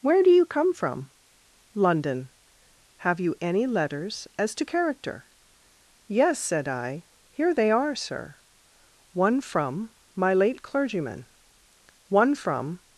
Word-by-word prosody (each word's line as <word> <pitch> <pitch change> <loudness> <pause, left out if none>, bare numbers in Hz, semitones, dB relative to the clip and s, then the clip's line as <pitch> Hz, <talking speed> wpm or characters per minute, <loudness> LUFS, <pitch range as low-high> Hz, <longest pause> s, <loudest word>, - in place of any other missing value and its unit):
"Where 330 +8 +5
do 370 - +9
you 355 -1 +8
come 330 +5 +1
from?" 350 - -5 0.6
"London." 150 -9 +1 0.7
"Have 175 0 0
you 175 -3 -1
any 185 +8 0
letters 165 - -3
as 215 +2 -1
to 315 - -3
character!" 320 -4 -3 0.8
"Yes," 270 +9 +3
said 155 -5 -2
I; 130 +4 -6 0.3
"here 335 +5 +1
they 220 -8 +3
are, 260 +5 +2
sir. - - -7 0.8
One 200 +9 +3
from 180 - -3 0.3
my 190 -1 +2
late 195 +6 +2
clergyman, 185 - -4 0.8
one 205 +8 +5
from 170 - -4
205 Hz, 125 wpm, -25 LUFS, -, 0.8 s, do